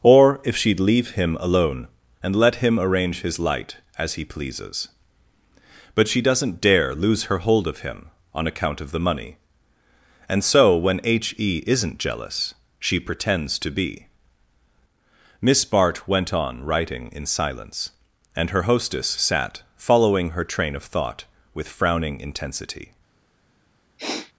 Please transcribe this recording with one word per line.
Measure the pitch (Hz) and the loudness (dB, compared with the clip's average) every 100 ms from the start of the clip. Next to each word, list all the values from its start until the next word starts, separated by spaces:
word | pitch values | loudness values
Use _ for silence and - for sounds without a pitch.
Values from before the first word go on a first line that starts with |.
Or | 120 135 135 135 | 10 10 8 4
if | - - | -4 0
she'd | 113 92 | 0 2
leave | 95 120 120 | 4 4 0
him | - 85 82 | -2 0 0
alone, | 90 90 82 65 60 _ _ _ | 2 2 2 -2 -12 _ _ _
and | 92 | -4
let | 98 117 | 4 4
him | - 120 113 | 4 0 2
arrange | 95 92 90 85 | 2 2 0 -2
his | 87 82 | -6 -4
light | 82 67 - - _ - | -2 -4 -8 -18 _ -8
as | 82 | -8
he | - | -6
pleases. | 76 76 69 62 50 - - _ _ _ _ _ _ _ _ - - | -10 -8 -10 -10 -10 -10 -12 _ _ _ _ _ _ _ _ -20 -6
But | - 107 | 0 2
she | 127 | 2
doesn't | 127 131 131 85 | 2 0 -2 0
dare | 104 92 69 | 4 4 2
lose | 71 101 107 | 0 0 0
her | - 95 | -2 -2
hold | 98 110 82 | 2 2 0
of | 71 | -8
him | 69 52 - _ _ | -12 -12 -20 _ _
on | 76 80 | -6 -6
account | - 82 73 | -2 -4 -4
of | 71 | -8
the | 80 | -2
money, | 87 71 55 - _ _ _ _ _ _ _ _ - | -2 -2 -8 -18 _ _ _ _ _ _ _ _ -4
and | 95 | -2
so | - 143 113 87 | 4 6 6 6
when | 92 92 | 2 0
H | 117 113 - - | 0 -2 -2 -4
E | 104 82 - | -2 -2 -2
isn't | 127 - - | -2 -2 -4
jealous | - 57 52 - - - _ _ | -6 -6 -8 -8 -8 -10 _ _
she | - 90 | -4 -4
pretends | - 85 110 92 71 - | -4 -6 -2 -2 -2 -6
to | - | -4
be." | 73 85 - - _ _ _ _ _ _ _ _ _ _ _ _ _ | -4 -6 -6 -20 _ _ _ _ _ _ _ _ _ _ _ _ _
Miss | 113 139 | 2 2
Bart | - 101 90 82 - | 2 4 4 0 0
went | 95 87 | 0 0
on | 90 69 62 | -2 -4 -6
writing | 71 80 82 62 60 | -2 -2 -2 -8 -10
in | 73 71 | -10 -6
silence, | - 76 62 53 - - _ _ _ _ | -4 -4 -6 -12 -12 -12 _ _ _ _
and | - 87 | -6 -2
her | 95 | -2
hostess | 95 120 - 69 - | 0 0 0 -6 -6
sat | - - 80 62 - _ _ | -4 -2 -2 -4 -10 _ _
following | - 120 110 98 87 | 2 4 4 2 -2
her | 85 | -4
train | 82 - 78 | -6 -4 -4
of | 69 | -6
thought | - - 62 - - _ _ | -6 -4 -4 -8 -20 _ _
with | - 76 | -12 -12
frowning | - 90 85 78 69 | 0 0 2 -2 -8
intensity. | 71 - 71 - - - - _ _ _ _ _ _ _ _ _ _ _ 294 - - | -10 -10 -10 -10 -12 -14 -18 _ _ _ _ _ _ _ _ _ _ _ -8 -8 -10